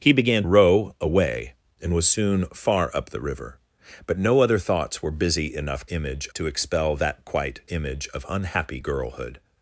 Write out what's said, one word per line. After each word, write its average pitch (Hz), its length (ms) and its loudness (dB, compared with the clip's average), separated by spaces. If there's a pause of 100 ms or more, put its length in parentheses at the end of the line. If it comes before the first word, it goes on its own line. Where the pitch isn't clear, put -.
He 143 120 6
began 120 300 4
row 98 580 6
away 76 540 0 (260)
and 85 140 -2
was 85 140 2
soon 101 440 0
far 95 420 0
up 69 140 -4
the 58 140 -10
river; 64 360 -8 (480)
but 85 120 -2
no 117 240 4
other 117 160 4
thoughts 87 440 -2
were 78 220 -2
busy 78 320 -2
enough 73 340 -6
image 71 440 -6
to 80 120 -6
expel 78 500 -2
that 76 280 -4
quite 69 440 -4
image 73 440 -6
of 67 140 -8
unhappy 90 500 -4
girlhood. 64 640 -6 (220)